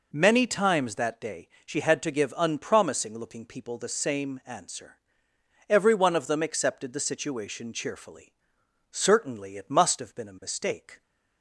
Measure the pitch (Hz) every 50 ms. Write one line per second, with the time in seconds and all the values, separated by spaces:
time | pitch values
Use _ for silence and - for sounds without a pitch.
0 | _ _ - 143 170 202 226 247 254 240 - - 202 196 175 151 131 117 101 -
1 | 120 113 - _ - 110 95 85 85 _ _ _ _ - - 156 123 151 160 143
2 | - 165 139 147 147 120 - - 170 165 156 135 - - 220 220 196 151 120 -
3 | - 110 107 117 113 - - 117 113 - - 135 - 120 120 113 - - - -
4 | - 160 143 143 143 139 135 127 _ - 123 101 87 - - - 90 - _ _
5 | _ _ _ _ _ _ _ _ _ _ _ _ _ - 208 202 180 226 226 185
6 | 185 180 170 165 127 151 151 151 165 156 - - - 135 - _ - 127 123 143
7 | - - 135 - - 147 135 117 101 98 - - 117 117 110 - - 127 101 -
8 | - 104 82 80 - _ _ _ _ _ _ _ _ _ _ _ _ _ - -
9 | - 185 208 226 - 139 120 104 98 98 98 101 - _ 135 160 180 - - -
10 | 127 101 _ - 110 101 95 95 - - - - - 196 120 82 _ - - _
11 | _ _ _ _ _ _ _ _